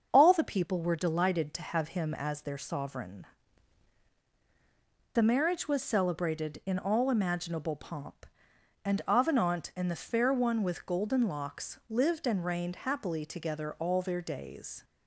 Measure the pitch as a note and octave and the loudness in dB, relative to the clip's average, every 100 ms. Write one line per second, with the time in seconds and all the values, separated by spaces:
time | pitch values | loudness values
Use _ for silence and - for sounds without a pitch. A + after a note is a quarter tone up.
0 | _ C4 D#4+ F4+ C4 G3 F3 F3+ E3 E3 | _ 8 8 6 2 -2 0 0 0 0
1 | F3+ E3 F#3 E3+ D3+ - D#3+ E3 D3+ F#3 | 0 2 2 2 -2 -6 -4 -2 -2 -2
2 | D#3 - D3 D3 - C#3 - D3+ C#3 C#3 | -2 -2 -4 -4 -6 -8 -6 -4 -4 -6
3 | F#2 G3+ D#3+ _ _ _ _ _ _ _ | -8 -12 -18 _ _ _ _ _ _ _
4 | _ _ _ _ _ _ _ _ _ _ | _ _ _ _ _ _ _ _ _ _
5 | _ - G#3+ B3+ D#4+ F4+ - C#4+ - G#3 | _ 2 4 4 2 0 0 -2 2 2
6 | F3+ E3 E3+ D#3 D#3 D3+ - F#3 G3 G#3+ | 2 0 -2 -2 -4 -6 -4 -2 0 0
7 | C4 A#3 F#3 F3 E3+ E3 D3+ D3+ - D3+ | 2 2 0 -2 -2 -4 -4 -6 -6 -8
8 | C#3+ _ - _ _ _ _ _ G3+ G3 | -8 _ -20 _ _ _ _ _ -2 -2
9 | - G#3+ B3+ C#4 F3+ F3 - - F3+ E3+ | 4 4 4 2 2 0 -4 -4 -2 -2
10 | - A#3 B3 C4 A#3+ A3+ F#3 E3+ - F3+ | -2 0 2 2 2 2 0 -2 -2 -2
11 | G#3 C4 A3+ D3 C#3+ - - - _ A3+ | 2 2 2 0 -4 -8 -12 -14 _ 0
12 | D4 E4 C4 G3 F3 F3 F3 F3 - C#4 | 2 0 0 0 0 -2 -4 -4 -4 -2
13 | F#3+ D#3+ D3+ - D#3+ D3+ D3+ - E3+ F#3 | -2 -2 -4 -6 -4 -4 -6 -4 0 0
14 | F3+ F3 E3+ C3+ C3+ C#3 - - - _ | 0 -4 -4 -6 -8 -12 -12 -16 -18 _